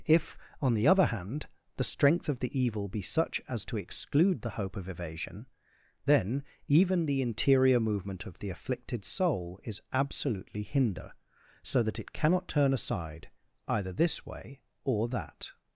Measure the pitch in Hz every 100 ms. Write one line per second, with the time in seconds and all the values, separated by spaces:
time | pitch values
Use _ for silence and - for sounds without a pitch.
0 | - 160 - - - - 135 110 120 190
1 | 160 107 92 131 - _ _ - 127 -
2 | 143 170 - 131 123 135 123 104 101 104
3 | - - 165 - - 120 - 113 87 -
4 | - 143 196 139 107 - 98 104 92 87
5 | 85 82 - 104 123 _ _ _ _ _
6 | - 143 92 135 - _ - 147 180 185
7 | 156 139 123 107 - 135 131 123 110 104
8 | 95 92 101 - 101 - - 127 - 117
9 | - - 185 101 87 90 - 104 _ 131
10 | 139 - 139 101 - 104 104 139 120 85
11 | - - _ _ _ _ - 127 110 104
12 | - - 156 180 - 151 139 131 - 101
13 | 80 80 - _ _ _ - 113 92 92
14 | 165 - - - - 135 _ _ - 107
15 | 120 123 76 _ - - _